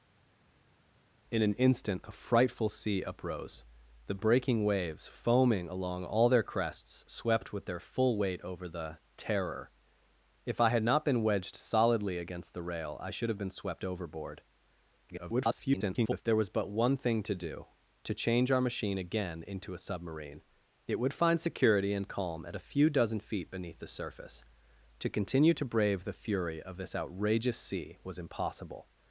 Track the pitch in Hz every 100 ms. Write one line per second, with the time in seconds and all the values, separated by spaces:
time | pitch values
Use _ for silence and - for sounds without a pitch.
0 | _ _ _ _ _ _ _ _ _ _
1 | _ _ _ 113 104 104 127 127 - 92
2 | - - - 117 127 - 107 - 107 98
3 | 87 - 85 78 73 - - - - -
4 | - 101 110 123 135 117 104 98 87 76
5 | - - 117 123 127 104 85 90 90 90
6 | 90 107 120 123 - 101 82 - - -
7 | - - 117 113 - 101 95 90 - -
8 | 131 107 98 90 92 87 90 82 80 78
9 | _ - - 101 90 67 69 _ _ _
10 | _ _ _ _ - 120 117 120 110 143
11 | - 123 110 101 92 - - 110 117 117
12 | 101 87 87 87 - 90 87 85 78 73
13 | 92 - 117 104 95 - 98 85 95 90
14 | 85 80 73 76 _ _ _ _ _ _
15 | _ 87 87 117 120 - - 98 98 92
16 | 110 95 - 110 104 113 95 104 123 135
17 | 127 113 104 95 82 69 - _ _ _
18 | - 107 - 120 127 131 127 - 104 95
19 | 90 110 92 82 - 98 - 90 - 90
20 | 85 80 73 71 _ _ _ _ - 107
21 | 127 - 170 165 165 - 120 104 98 101
22 | 98 - 92 82 80 92 - 143 151 135
23 | 113 110 - 101 82 92 90 - 101 -
24 | 80 - - - - _ _ _ - _
25 | 117 - 101 135 156 165 131 113 104 95
26 | 95 - - 98 85 80 92 92 92 95
27 | 76 92 104 113 120 113 - 95 78 -
28 | 92 87 85 - 87 - 82 50 - _
29 | _